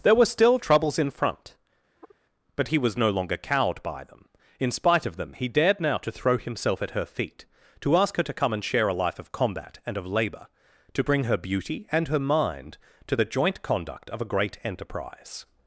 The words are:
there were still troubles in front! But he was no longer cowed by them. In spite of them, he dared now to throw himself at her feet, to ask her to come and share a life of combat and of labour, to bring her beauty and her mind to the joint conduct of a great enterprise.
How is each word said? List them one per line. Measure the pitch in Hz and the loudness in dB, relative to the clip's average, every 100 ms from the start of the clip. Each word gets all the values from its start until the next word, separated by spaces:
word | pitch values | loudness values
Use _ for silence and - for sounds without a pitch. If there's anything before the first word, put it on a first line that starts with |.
there | 190 | 6
were | 226 | 6
still | 226 - 233 254 | 6 6 4 4
troubles | - 151 156 151 | 4 4 4 0
in | 143 | -2
front! | - 135 76 - _ _ _ _ _ - _ _ _ _ - | 0 -2 -2 -16 _ _ _ _ _ -20 _ _ _ _ -6
But | 131 | 0
he | 156 | 2
was | 123 104 | 0 2
no | 110 | 2
longer | 98 90 87 | 2 -2 -4
cowed | - 139 107 87 | -2 0 0 -2
by | 90 71 | -8 -10
them. | - - _ _ _ _ | -14 -20 _ _ _ _
In | 127 | -4
spite | - 170 170 117 | 0 2 2 0
of | 85 | -6
them, | 82 | -8
he | - 127 | -4 -2
dared | 147 165 202 | 2 2 2
now | 160 113 | 0 -2
to | - | -4
throw | - 127 123 | -2 0 0
himself | - 113 117 98 | -2 -4 -2 -2
at | 98 | -2
her | 104 | -4
feet, | 85 - 76 - - _ _ _ | -6 -6 -8 -8 -20 _ _ _
to | 143 170 | 2 2
ask | 196 - | 2 0
her | |
to | 160 | -4
come | - 131 | -2 0
and | 107 | 0
share | - 120 107 | -2 0 2
a | |
life | 90 87 - | 2 -2 -2
of | 87 | -14
combat | - 123 87 67 - | -2 -2 -2 -12 -12
and | - 98 | -8 -8
of | 92 | -2
labour, | 104 110 - - _ _ _ _ | 0 -2 -6 -18 _ _ _ _
to | - | -4
bring | 135 143 | 0 2
her | 120 101 | 2 0
beauty | 90 95 - 160 - | 0 -2 -2 -8 -2
and | 160 170 | -2 0
her | 147 | -2
mind | 139 156 113 69 69 - _ _ - | 2 2 0 -4 -14 -18 _ _ -4
to | |
the | 120 | 0
joint | 110 131 165 - | 0 2 0 -2
conduct | - 104 78 67 - | -2 -2 -2 -12 -12
of | 113 | -8
a | 110 | -2
great | 98 101 - | 0 0 -4
enterprise. | 113 92 - 87 64 - - - - _ | -8 -8 -8 -10 -10 -14 -16 -18 -18 _